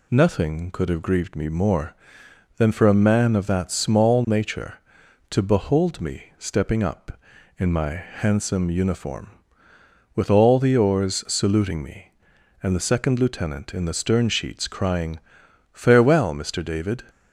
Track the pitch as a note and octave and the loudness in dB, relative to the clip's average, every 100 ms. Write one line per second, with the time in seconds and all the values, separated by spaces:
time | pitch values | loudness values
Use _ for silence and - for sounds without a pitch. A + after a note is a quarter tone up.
0 | _ B2 E3+ - D#2+ D#2 F2 - F2+ E2+ | _ 2 2 2 -4 -4 -8 -4 -2 -2
1 | D#2+ F#2 E2+ D2+ D2+ D#2+ G#2 F2 D2 _ | 0 -2 -2 -6 -4 -2 0 0 -4 _
2 | - - - _ _ _ A2+ - G#2+ G2+ | -20 -20 -20 _ _ _ 0 4 4 6
3 | G#2 A2+ A#2+ G#2+ F#2+ F#2+ E2+ - - G#2+ | 4 4 2 0 0 -2 -2 -6 0 2
4 | A2 B2 A2+ G#2+ G#2+ - - - _ _ | 4 2 2 -2 -2 -8 -12 -14 _ _
5 | _ _ _ - G2 G2+ - C#3+ F3+ - | _ _ _ -4 2 0 2 0 0 -4
6 | D#2+ C2 - _ - G2+ G2 A2 F#2+ - | -8 -10 -18 _ -4 -2 0 0 -2 -6
7 | - - _ - _ _ F#2 E2 D2+ E2+ | -16 -18 _ -20 _ _ 0 0 -2 -6
8 | - - G#2+ G#2 - G2 F2 F2 F#2+ F2 | -14 -4 -2 0 -2 -2 -2 0 -2 -2
9 | D2 A#1+ - - _ _ _ _ _ _ | -8 -12 -16 -20 _ _ _ _ _ _
10 | _ - G2 G#2 A2+ B2+ C3 C3 G2+ G2 | _ -6 2 4 6 4 2 2 2 2
11 | F#2+ - - - G2+ G#2+ F#2+ D#2+ C#2 - | -2 -4 -6 -2 0 0 0 -4 -8 -16
12 | - _ _ _ _ _ G2 F2+ - A#2+ | -20 _ _ _ _ _ -4 -2 0 -2
13 | C#3 B2 B2+ - E2 C#2+ - F#2 E2+ E2 | 0 0 -2 -2 -8 -8 -10 -6 -6 -4
14 | - A#2 A#2 - C2+ - - - F#2+ F2+ | 0 0 0 -2 -6 -10 -12 -4 -2 -2
15 | E2 D#2 _ - _ _ _ - - A#2+ | -4 -8 _ -20 _ _ _ -2 6 6
16 | A#2+ E3 F#2+ D2 D2+ - E2 D#2+ F2 B2 | 6 4 0 -4 -8 -8 -6 -6 -6 -8
17 | - _ _ | -12 _ _